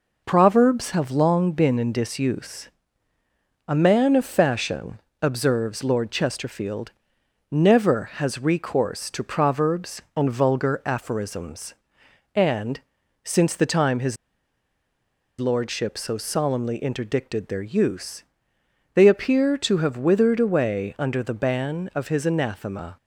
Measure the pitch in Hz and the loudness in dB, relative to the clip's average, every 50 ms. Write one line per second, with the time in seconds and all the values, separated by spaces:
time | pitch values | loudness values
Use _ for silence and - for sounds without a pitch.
0 | _ _ _ _ _ - - 175 185 202 196 233 240 254 254 233 - - - 175 | _ _ _ _ _ 0 4 6 6 6 6 6 6 6 4 0 -6 -4 -2 -2
1 | 147 123 127 147 151 165 175 175 180 180 160 151 165 139 123 120 117 117 110 123 | -2 0 2 2 4 4 4 2 2 0 2 2 2 2 2 0 0 0 0 -2
2 | 117 - - - 135 131 113 - - - - - - - _ _ _ _ _ _ | -4 -4 -4 -2 -2 -2 -2 -4 -8 -16 -18 -18 -20 -20 _ _ _ _ _ _
3 | _ _ _ _ _ _ _ _ _ _ _ _ _ - 147 151 170 180 202 226 | _ _ _ _ _ _ _ _ _ _ _ _ _ -2 0 4 4 4 4 4
4 | 254 277 269 262 247 - - - 170 143 120 110 - - 92 69 - - - - | 4 4 2 2 0 0 2 2 2 2 2 -4 -4 -6 -6 -8 -8 -12 -16 -16
5 | _ _ _ _ - 147 127 120 123 139 123 117 113 110 107 - - 131 127 120 | _ _ _ _ -2 -2 -2 0 0 0 0 0 -2 -4 -6 -6 -2 0 0 0
6 | 117 110 - - 156 127 - - - 123 - - 104 98 104 107 117 - _ _ | -2 -4 -4 -4 -2 -4 -4 -6 -12 -12 -8 -8 -6 -6 -6 -8 -10 -12 _ _
7 | _ _ _ _ _ _ _ _ _ _ 143 151 165 190 226 240 208 180 127 110 | _ _ _ _ _ _ _ _ _ _ 0 4 6 6 6 6 4 2 0 0
8 | 104 - - - 151 135 - 123 127 156 170 170 - - - 139 117 92 - - | -2 -10 -8 -6 -4 -4 -4 -2 -2 -2 -2 -2 -4 -2 0 0 0 0 -4 -10
9 | - - - - 127 - - - 151 143 135 143 156 156 170 175 180 - - - | -12 -10 -10 -10 -10 -6 -2 0 2 2 2 0 0 -2 -2 -4 -8 -12 -16 -16
10 | _ _ _ 156 143 135 120 120 139 131 131 131 139 135 135 - _ 139 131 117 | _ _ _ -2 0 0 2 2 2 2 2 0 0 -2 -2 -4 _ -6 -6 -6
11 | - - 117 110 104 101 - 95 87 78 80 - - - - _ _ _ _ _ | -6 -6 -6 -6 -6 -6 -8 -10 -10 -10 -12 -14 -16 -18 -18 _ _ _ _ _
12 | _ _ _ _ _ _ _ 208 190 160 123 107 104 117 139 - _ _ _ _ | _ _ _ _ _ _ _ 0 2 2 0 -2 -4 -6 -8 -8 _ _ _ _
13 | _ _ _ _ _ - - 180 170 160 - - 156 - - 165 151 135 127 120 | _ _ _ _ _ -2 2 2 2 2 2 -2 -2 0 2 0 2 2 0 0
14 | 131 135 117 - _ _ _ _ _ _ _ _ _ _ _ _ _ _ _ _ | -2 -4 -6 -6 _ _ _ _ _ _ _ _ _ _ _ _ _ _ _ _
15 | _ _ _ _ _ _ _ - 123 123 123 120 120 117 - - 117 107 _ - | _ _ _ _ _ _ _ -4 -2 0 0 0 -2 -4 -4 -4 -4 -4 _ -8
16 | - - 113 110 - - - 165 151 143 131 123 120 117 117 - - 135 120 - | -6 -6 -6 -6 -6 -4 -2 0 0 0 0 -2 -2 -4 -4 -4 -4 -4 -4 -4
17 | 117 107 - 131 - _ - 110 95 - 101 98 101 107 139 208 208 127 92 90 | -4 -2 -2 -4 -2 _ -6 -6 -6 -4 -8 -8 -6 -2 0 0 0 0 -2 -6
18 | - - - - _ _ _ _ _ _ _ _ _ _ _ _ _ _ _ 180 | -12 -14 -16 -18 _ _ _ _ _ _ _ _ _ _ _ _ _ _ _ 8
19 | 190 202 196 - - - 262 262 269 277 285 277 - - 202 165 160 147 123 123 | 8 8 8 4 0 0 2 2 2 2 0 -2 0 0 0 2 2 -2 -2 0
20 | 127 160 190 202 226 233 233 220 233 214 180 156 127 110 104 98 98 98 - - | 2 2 4 4 4 2 4 2 0 2 2 2 2 0 0 -2 -4 -4 -4 -4
21 | 147 131 123 131 120 - 117 107 135 127 127 127 131 143 151 170 180 - _ 143 | -4 -2 -2 -2 -4 -4 -4 -2 0 0 0 0 -4 -4 -6 -6 -8 -6 _ -6
22 | 135 - 156 147 139 165 165 160 139 113 101 - - 104 98 87 82 85 87 _ | -4 -2 -4 -2 0 0 0 0 -2 -2 -4 -6 -8 -8 -8 -8 -10 -14 -16 _
23 | _ | _